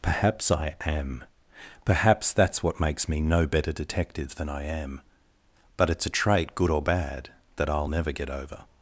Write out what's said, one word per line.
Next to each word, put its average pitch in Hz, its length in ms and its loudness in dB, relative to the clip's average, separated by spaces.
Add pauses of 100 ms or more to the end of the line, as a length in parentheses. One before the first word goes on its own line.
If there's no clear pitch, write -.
Perhaps - 500 0
I 78 240 0 (100)
am 71 380 -4 (640)
perhaps - 480 4
that's - 300 2
what 85 160 -2
makes 76 300 0
me 78 120 0
no 82 240 4
better 78 260 0
detective 76 640 -6
than 76 140 -6
I 71 140 -8
am 73 380 -8 (760)
but 87 120 4
it's - 160 0
a 78 60 -4
trait 98 420 2
good 87 180 2
or 76 120 2
bad 73 480 -2 (260)
that 73 140 -2
I'll 76 180 0
never 78 260 -2
get 69 180 -8
over. 67 340 -10 (180)